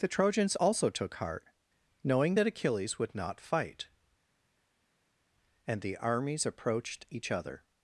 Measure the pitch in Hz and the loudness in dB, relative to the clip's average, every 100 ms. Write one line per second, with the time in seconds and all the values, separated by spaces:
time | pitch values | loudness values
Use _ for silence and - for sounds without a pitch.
0 | 185 - 202 214 202 - 180 226 120 - | 0 2 4 4 2 4 4 4 0 0
1 | 95 - 87 82 _ _ _ _ _ _ | -6 -4 -6 -6 _ _ _ _ _ _
2 | 139 131 156 196 214 - 156 107 104 - | 2 4 4 4 2 0 0 0 -2 -4
3 | 113 104 90 - - 165 98 - - _ | -4 -2 -6 -6 -2 -2 -2 -10 -16 _
4 | _ _ _ _ _ _ _ _ _ _ | _ _ _ _ _ _ _ _ _ _
5 | _ _ _ _ _ _ - 107 98 95 | _ _ _ _ _ _ -6 -4 -4 -2
6 | 113 120 139 151 123 - 127 113 - - | 0 0 0 -2 -4 -2 -2 -2 -4 -14
7 | - 117 - 98 80 67 _ _ | -12 -10 -4 -4 -4 -14 _ _